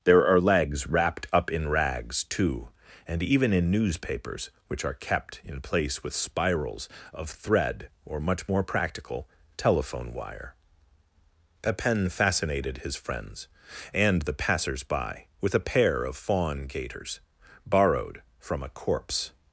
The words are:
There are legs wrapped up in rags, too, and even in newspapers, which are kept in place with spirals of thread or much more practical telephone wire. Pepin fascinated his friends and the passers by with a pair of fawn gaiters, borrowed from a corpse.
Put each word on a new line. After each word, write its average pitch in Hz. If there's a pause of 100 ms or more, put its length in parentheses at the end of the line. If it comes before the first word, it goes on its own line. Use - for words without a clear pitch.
There 90
are 90
legs 80
wrapped 82
up 87
in 78
rags, 65
too, 62 (380)
and 85
even 117
in 87
newspapers, - (180)
which -
are 69
kept -
in 69
place 76
with -
spirals 76 (240)
of 80
thread 87 (140)
or 76
much 87
more 98
practical - (280)
telephone 64
wire. 57 (1040)
Pepin 107
fascinated 71
his 67
friends 52 (460)
and 95
the 69
passers 73
by - (120)
with 98
a 110
pair 82
of 65
fawn 78
gaiters, - (480)
borrowed 73 (180)
from 76
a 65
corpse. - (200)